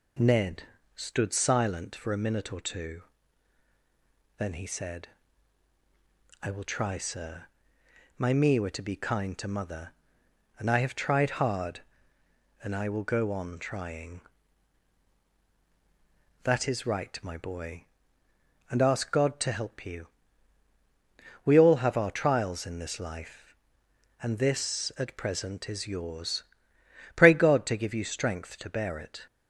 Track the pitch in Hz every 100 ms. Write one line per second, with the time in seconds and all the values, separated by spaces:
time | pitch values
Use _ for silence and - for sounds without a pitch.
0 | _ - 120 120 95 80 - _ _ -
1 | - - 107 - - 127 113 85 98 -
2 | - 104 110 110 - 90 - 92 82 82
3 | - _ _ _ _ _ _ _ _ _
4 | _ _ _ _ 104 82 92 - 90 87
5 | - _ _ _ _ _ _ _ _ _
6 | _ _ _ - 104 98 98 - 107 92
7 | - 90 82 87 - _ _ _ _ -
8 | _ _ 123 135 147 131 98 - 101 95
9 | - 113 95 90 101 101 90 82 82 _
10 | _ _ _ _ _ - 107 120 131 -
11 | - 139 143 - 127 98 87 85 - _
12 | _ _ _ _ _ _ 104 98 104 107
13 | 101 117 110 98 87 87 - 104 87 80
14 | 82 87 - _ _ _ _ _ _ _
15 | _ _ _ _ _ _ _ _ _ _
16 | _ _ _ _ - 123 - 123 117 98
17 | - - 95 82 95 90 85 85 _ _
18 | _ _ _ _ _ _ _ 123 131 131
19 | - 151 143 - 135 107 110 - 98 85
20 | 82 _ _ _ _ _ _ _ _ _
21 | _ _ - - - 151 165 143 123 117
22 | 101 - 147 131 98 87 90 85 82 -
23 | 85 80 82 - - _ _ _ _ _
24 | _ _ 120 110 135 135 - - - -
25 | 131 - 107 90 95 98 - 101 104 95
26 | 85 80 85 - - _ _ _ _ -
27 | - - 170 160 160 139 - 110 110 113
28 | 101 - 123 90 - - 98 113 104 78
29 | 76 - - _